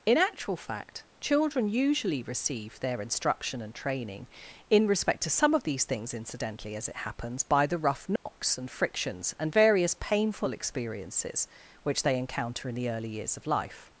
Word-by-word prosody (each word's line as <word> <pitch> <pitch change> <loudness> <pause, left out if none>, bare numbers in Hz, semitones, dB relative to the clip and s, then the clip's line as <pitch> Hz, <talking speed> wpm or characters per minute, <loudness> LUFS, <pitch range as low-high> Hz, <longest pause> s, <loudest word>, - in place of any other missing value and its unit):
In 225 +3 +6
actual 375 +6 +2
fact, - - -9 0.2
children 290 -5 +2
usually 235 - +1
receive 115 -3 -3
their 125 -3 -2
instruction 115 +3 -1
and 110 +1 -11
training 120 -8 -5 0.4
in 215 0 +7
respect 200 -3 +2
to 160 - 0
some 295 - +5
of 310 - +4
these 140 - +1
things 120 -2 -4
incidentally 110 -1 -7
as 110 +4 -2
it - - -12
happens 120 +4 -4
by 145 0 +4
the 175 - -1
rough 140 -4 0
knocks 210 +5 0
and 130 0 -8
frictions, 90 -5 -2
and 155 0 -2
various 210 -5 +7
painful 210 0 0
experiences 110 -7 -2 0.4
which 145 -1 +1
they 130 - +2
encounter 125 0 -4
in 120 - -5
the 125 0 -2
early 115 -1 -4
years 110 -1 -3
of - - -15
life. - - -2
130 Hz, 170 wpm, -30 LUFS, -, 0.4 s, in